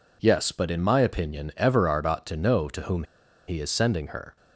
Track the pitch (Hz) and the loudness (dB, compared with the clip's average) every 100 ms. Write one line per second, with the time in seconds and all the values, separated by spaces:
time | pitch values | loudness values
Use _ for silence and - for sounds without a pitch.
0 | _ _ 110 87 - - 87 85 92 131 | _ _ 4 4 0 -4 -2 0 2 4
1 | 123 - 78 76 76 - 123 127 85 76 | 2 0 -4 -6 -10 0 2 4 2 2
2 | 78 80 - 80 101 113 73 - - 87 | 0 -2 -4 -2 2 2 0 -6 -4 -4
3 | 80 _ _ _ - 82 73 - 117 90 | -4 _ _ _ -8 -6 -4 0 0 0
4 | 71 - - _ _ | -4 -12 -14 _ _